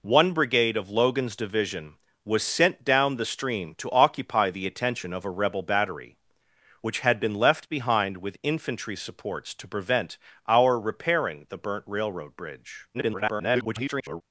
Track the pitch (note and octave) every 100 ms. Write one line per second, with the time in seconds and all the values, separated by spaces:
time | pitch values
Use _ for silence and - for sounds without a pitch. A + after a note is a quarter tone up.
0 | G2 C3+ F3+ D#3+ C3 B2 A#2 A2 F#2+ G#2+
1 | B2 B2+ B2 - G#2+ A2 G2 F#2 D#2 _
2 | _ _ G#2 G#2+ - - F3 F3+ - C3+
3 | C#3 B2+ A2+ - C3 A2 E2 D#2 - B2+
4 | D3+ - - A2+ G2 F#2 F#2+ - B2 A#2+
5 | F2 F2+ F#2+ F2+ G2+ F#2+ F2+ G2+ G2+ D2+
6 | A#1+ _ _ _ _ _ _ _ A2+ -
7 | B2+ A2 A2 G2+ B2+ D#3 - D3+ B2 A2+
8 | G2 F#2 G2 - C#3+ D#3 - A#2 - F#2+
9 | - - G#2 E2 - - - G#2 F#2 B2
10 | E2+ - - - - A2+ B2+ A#2+ G#2+ -
11 | - E3+ A2 D2 - F#2 G#2+ G2+ - G2+
12 | G#2+ F2+ D2 - E2 C2 - - - B2
13 | A2+ G2 G#2+ G#2+ G#2+ B2 A2+ A2 C3+ C#3
14 | - E2 _